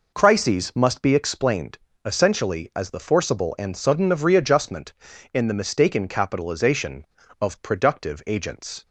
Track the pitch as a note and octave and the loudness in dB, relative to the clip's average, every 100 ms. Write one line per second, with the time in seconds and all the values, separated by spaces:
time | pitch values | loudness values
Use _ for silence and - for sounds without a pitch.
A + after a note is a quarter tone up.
0 | _ - G3+ A3 B2+ F#2 F2 B2 B2+ - | _ 4 4 4 2 0 -2 0 0 2
1 | C#3 C#3+ - - C3 G2 B1+ - _ _ | 2 2 0 -2 -2 -2 -6 -16 _ _
2 | G#2 - F#3 G#3 G2+ E2 E2 - G2 - | -8 2 2 2 -2 -4 -6 -6 -6 -10
3 | - D#3+ - A2 E2+ - G2+ F#2 C3 D3+ | 0 0 2 -2 -2 -4 -8 -2 0 2
4 | F#3 E3+ D#3+ F#3 D3 D3 - E2 - _ | 0 0 4 4 4 2 2 -10 -12 _
5 | - - - C3 A#2 G#2 G2+ - D3+ A#2 | -20 -20 -6 -2 0 -2 -2 2 2 2
6 | F#2+ - G2 F2+ E2+ E2 A#2+ D3 D2+ C2+ | -2 -2 -2 -2 -6 0 0 0 -6 -12
7 | - _ _ - G2+ - - G2 C3 - | -18 _ _ -6 -4 -4 -6 2 2 0
8 | - D2 - G#2 D#2 G1+ - - _ | -10 -8 -6 -4 -6 -10 -14 -14 _